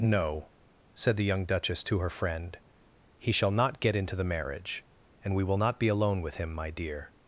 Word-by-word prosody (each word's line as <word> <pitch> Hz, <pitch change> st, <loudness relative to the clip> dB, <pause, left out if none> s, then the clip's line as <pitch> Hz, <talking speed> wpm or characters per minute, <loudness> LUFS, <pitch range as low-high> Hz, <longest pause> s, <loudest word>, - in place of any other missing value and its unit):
"No," 80 Hz, -9 st, +1 dB, 0.5 s
said 120 Hz, -, +4 dB
the 105 Hz, -, 0 dB
young 95 Hz, -2 st, +1 dB
Duchess -, -, +2 dB
to 105 Hz, -, +1 dB
her 90 Hz, 0 st, -1 dB
friend, 85 Hz, 0 st, -4 dB, 0.6 s
"he -, -, 0 dB
shall 100 Hz, -, +5 dB
not 125 Hz, +6 st, +2 dB
get 110 Hz, -3 st, +3 dB
into 95 Hz, -2 st, -1 dB
the 95 Hz, -, -1 dB
marriage, 85 Hz, -5 st, -4 dB, 0.4 s
and 100 Hz, -1 st, -1 dB
we 95 Hz, -, +2 dB
will 95 Hz, +1 st, +1 dB
not 115 Hz, +4 st, +2 dB
be 115 Hz, -, +3 dB
alone 105 Hz, -3 st, +2 dB
with 80 Hz, -, -7 dB
him, 80 Hz, -1 st, -5 dB
my 80 Hz, 0 st, -6 dB
dear. 80 Hz, -3 st, -7 dB
95 Hz, 205 wpm, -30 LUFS, 85-105 Hz, 0.6 s, shall